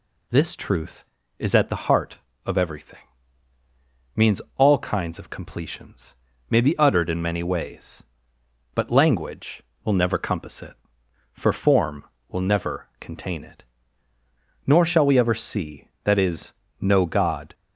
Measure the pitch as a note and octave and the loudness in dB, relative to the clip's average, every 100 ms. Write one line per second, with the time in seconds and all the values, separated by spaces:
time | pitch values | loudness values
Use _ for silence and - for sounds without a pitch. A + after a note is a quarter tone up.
0 | _ _ _ B2 E3 - - F2 D#2 - | _ _ _ 0 0 -6 -2 -2 -2 -14
1 | _ _ _ _ G2+ G#2+ G2+ F#2 - A#2+ | _ _ _ _ 2 2 2 -4 0 0
2 | D#2 - _ _ - F#2 E2+ D#2 - - | 0 -16 _ _ -4 -2 -2 -6 -14 -20
3 | _ _ _ _ _ _ _ _ _ _ | _ _ _ _ _ _ _ _ _ _
4 | _ - A2 G2 - - C#3 C#3 - G2+ | _ 0 2 0 -6 2 4 4 0 -4
5 | E2+ D#2+ - - F2 - D#2+ - - - | -4 -8 -12 -12 -10 -8 -8 -12 -16 -20
6 | - _ _ _ _ A2+ B2 E3+ D3 F2+ | -20 _ _ _ _ 2 2 2 2 4
7 | E2 E2+ E2+ E2+ F2 F2 D2 - - - | 0 -2 -2 -4 -2 -4 -4 -12 -20 -20
8 | _ _ _ _ _ _ _ - A2 A#2+ | _ _ _ _ _ _ _ -6 0 2
9 | D#3+ G2 D2+ - - - _ _ - G2 | 2 0 -4 -12 -16 -18 _ _ -2 2
10 | F2+ F2 - - - - - - _ _ | 2 0 -2 -4 -4 -14 -14 -18 _ _
11 | _ _ _ - A2 - - C3 D#2 D2 | _ _ _ -2 -2 0 2 2 2 -6
12 | - _ _ F#2 F#2 G2+ - C#2 - _ | -16 _ _ -4 0 0 -2 -10 -14 _
13 | - E2 F#2+ E2 D2+ - _ _ _ _ | -14 -10 -8 -8 -10 -20 _ _ _ _
14 | _ _ _ _ _ _ - D#3 E3+ E3+ | _ _ _ _ _ _ 2 2 4 2
15 | C#3+ C3 A#2 A2 - G#2+ D2+ D2 _ _ | 4 4 2 -2 -2 -4 -6 -12 _ _
16 | - G2+ F#2 E2 - _ _ _ G2 G2 | 0 2 2 -2 -10 _ _ _ 2 2
17 | F2 G2+ F2 D2+ D2+ - _ | 2 0 0 -4 -12 -20 _